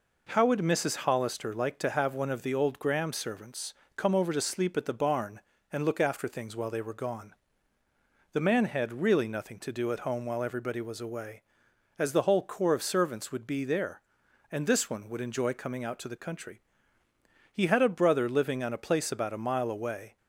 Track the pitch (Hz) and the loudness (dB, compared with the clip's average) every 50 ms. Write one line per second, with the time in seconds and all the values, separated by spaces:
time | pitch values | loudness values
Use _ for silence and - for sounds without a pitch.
0 | _ _ _ _ _ - - 220 233 247 254 208 170 165 170 - - 151 - - | _ _ _ _ _ 0 4 4 6 6 4 2 4 2 2 2 2 -2 -4 0
1 | - 139 131 127 127 120 - - - 113 104 110 123 143 143 _ - 127 117 147 | 2 2 2 4 2 0 -4 -6 -8 -6 -4 -2 -2 -2 -2 _ -4 0 0 2
2 | 139 135 135 135 135 135 135 120 - 131 131 135 143 143 135 - - 143 143 156 | 0 0 -2 -2 -2 -2 -4 -4 -2 -2 0 2 2 0 0 0 -2 0 0 0
3 | 165 160 - - - 123 104 95 104 120 127 - - - - _ _ _ _ - | -2 -2 -6 -6 -6 -6 -8 -8 -12 -14 -12 -12 -12 -12 -12 _ _ _ _ -2
4 | - 196 190 190 180 170 156 147 - - - - 185 180 180 151 - - 127 113 | 0 2 2 2 2 2 0 0 -2 -2 -2 0 -2 0 0 -2 -4 -4 -2 0
5 | 143 147 151 131 107 104 107 110 _ _ _ _ _ _ - 143 147 160 156 - | 0 0 2 0 -2 -6 -10 -16 _ _ _ _ _ _ -4 0 0 0 2 2
6 | 160 143 135 - - 120 - 131 117 110 107 117 117 113 113 113 107 113 110 - | 2 2 2 -2 -6 -6 -6 -8 -10 -8 -6 -4 -4 -2 -2 -4 -4 -6 -6 -6
7 | 127 123 117 110 104 104 - _ _ _ _ _ _ _ _ _ _ _ _ _ | -6 -6 -6 -8 -12 -18 -20 _ _ _ _ _ _ _ _ _ _ _ _ _
8 | _ _ _ _ _ _ _ 151 156 185 226 247 220 160 - 139 120 113 117 123 | _ _ _ _ _ _ _ 2 4 4 4 4 4 2 2 0 -2 0 -2 -2
9 | 165 220 202 151 120 110 110 107 - - 113 101 - 135 117 120 120 117 120 110 | 2 4 4 4 4 0 -4 -6 -8 -10 -16 -10 -10 -6 -4 -2 0 0 -2 -2
10 | - 139 123 120 120 120 117 120 123 120 123 123 117 123 117 120 113 117 113 107 | -2 -4 -4 -4 -4 -4 -4 -4 -4 -4 -4 -4 -4 -4 -4 -4 -6 -6 -8 -8
11 | 120 113 117 117 110 107 107 - _ _ _ _ _ _ _ _ _ _ _ - | -8 -8 -6 -8 -8 -10 -14 -16 _ _ _ _ _ _ _ _ _ _ _ -2
12 | 156 139 135 165 - 190 202 185 - - - - 190 175 156 123 - - - 185 | -2 4 4 4 6 6 4 4 2 -2 -4 0 4 4 4 2 2 0 2 2
13 | 180 156 123 107 - - 135 127 113 127 143 139 135 127 151 190 180 92 87 - | 2 2 0 -8 -8 -6 -8 -8 -4 -4 -2 -2 0 0 0 0 0 -4 -8 -14
14 | _ _ _ _ _ _ _ _ _ _ - 147 151 175 - 147 - - 113 104 | _ _ _ _ _ _ _ _ _ _ -6 -2 2 4 4 2 2 -2 -6 -8
15 | 104 107 117 117 123 120 117 131 123 120 127 - - 131 123 127 120 117 110 - | -6 -6 -6 -4 -4 -4 -2 0 0 0 0 -2 -6 -6 -6 -4 -6 -6 -8 -8
16 | - 123 117 - - 170 165 - - - 95 - _ _ _ _ _ _ _ _ | -10 -12 -12 -10 -8 -10 -10 -10 -12 -16 -16 -18 _ _ _ _ _ _ _ _
17 | _ _ _ _ _ _ _ _ _ _ _ - 196 160 202 247 262 233 175 - | _ _ _ _ _ _ _ _ _ _ _ 0 4 4 6 6 6 4 4 6
18 | 175 170 156 139 120 120 127 143 139 139 135 127 127 120 117 - - - 170 156 | 6 6 6 6 4 4 4 2 2 2 0 -2 -2 -2 -4 -6 0 0 0 0
19 | 147 - - 107 113 107 107 107 113 123 131 131 123 117 110 104 117 120 110 98 | 2 -4 -2 -2 -2 -2 -2 -4 -2 0 0 0 0 0 -2 -2 -4 -4 -4 -6
20 | 107 110 _ _ _ | -10 -14 _ _ _